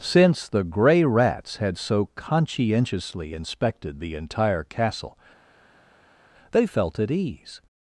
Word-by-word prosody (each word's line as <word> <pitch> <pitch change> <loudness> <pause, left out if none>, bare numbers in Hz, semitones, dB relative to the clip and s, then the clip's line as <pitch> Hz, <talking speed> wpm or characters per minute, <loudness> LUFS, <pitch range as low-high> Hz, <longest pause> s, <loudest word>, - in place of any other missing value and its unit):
Since 180 -2 +5
the 105 -3 0
gray 130 - +5
rats 125 -4 +2
had 95 -4 -3
so 105 -3 -1
conscientiously 110 - -1
inspected 80 -2 -5
the 80 -1 -8
entire 100 +7 -1
castle, 115 -2 -4 1.3
they 230 0 +4
felt 195 - -2
at 110 - 0
ease. 165 - -5
110 Hz, 115 wpm, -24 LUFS, 90-145 Hz, 1.3 s, Since